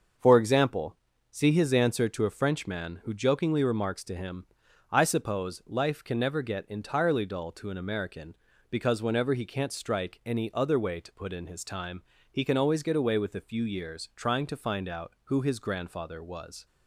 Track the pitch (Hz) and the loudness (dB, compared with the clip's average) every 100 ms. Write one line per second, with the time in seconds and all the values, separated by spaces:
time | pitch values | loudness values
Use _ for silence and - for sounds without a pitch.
0 | _ _ 127 123 110 135 139 98 76 - | _ _ 8 8 8 4 4 0 -8 -12
1 | _ _ _ - 147 160 151 127 120 - | _ _ _ 2 4 4 4 4 4 2
2 | 113 - 107 - 143 151 - 87 85 87 | 0 2 0 2 0 0 -4 -6 -6 -10
3 | - 104 127 139 165 156 131 110 98 92 | -10 0 2 2 2 2 2 2 -2 -4
4 | - 90 92 90 - _ _ _ _ 123 | -8 -8 -8 -10 -14 _ _ _ _ 2
5 | 160 120 113 101 92 87 - 113 147 147 | 4 0 -2 -2 -4 -8 -6 -2 -2 -4
6 | - 120 127 151 120 98 - 104 - 143 | -4 0 0 -2 -4 -6 -6 -10 -4 0
7 | 170 139 98 95 85 - 101 95 92 107 | 2 2 0 -4 -8 -8 -8 -6 -4 -4
8 | 92 85 82 - _ _ _ 120 127 113 | -6 -10 -16 -20 _ _ _ -2 0 0
9 | 113 117 123 127 110 - 139 - - 104 | 2 0 2 -2 -2 -4 -4 -6 -4 -2
10 | 92 - - 117 113 117 139 143 101 85 | -4 -8 -4 -2 -2 -2 2 2 0 -4
11 | - - 98 90 87 87 - 95 87 90 | -10 -12 -10 -8 -10 -12 -10 -8 -8 -10
12 | _ _ _ - 135 131 143 156 156 156 | _ _ _ -4 0 2 2 2 0 0
13 | 120 110 101 95 - 113 117 95 82 80 | 2 2 0 -6 -6 -4 -2 -4 -6 -12
14 | - - 117 127 143 - 117 101 92 85 | -14 -6 -2 -2 -2 -6 -2 -2 -4 -6
15 | 85 _ - 139 135 117 - 92 87 92 | -10 _ -2 0 0 -2 -4 -4 -6 -8
16 | 80 82 82 87 - - - _ | -8 -10 -10 -10 -10 -16 -20 _